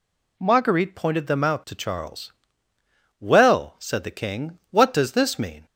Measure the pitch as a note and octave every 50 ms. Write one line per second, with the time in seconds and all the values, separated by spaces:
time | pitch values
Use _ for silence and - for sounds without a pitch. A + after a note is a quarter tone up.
0 | _ _ _ _ _ _ _ _ F#3 F#3+ A3+ B3+ B3 B3 F#3 E3 F#3+ F#3 _ -
1 | - D#3+ D#3 E3 D3 C#3+ D3 C#3 C#3+ D#3 D#3 - _ - - - - A2 F#2 F2
2 | D#2+ D#2 - - - - _ _ _ _ _ _ _ _ _ _ _ _ _ _
3 | _ _ _ _ G#2 G2 C#3+ G3 B3 C4 F#3+ F2+ D2 - _ _ - - - G#2+
4 | F2+ G2+ - - A2+ G2+ G2 A2 C#3+ E3 F3 _ _ _ - G3 B3+ B3+ - D3+
5 | C3+ A#2+ - A#3+ C4+ C4 - - - F2 D#2 D2+ D#2+ _ _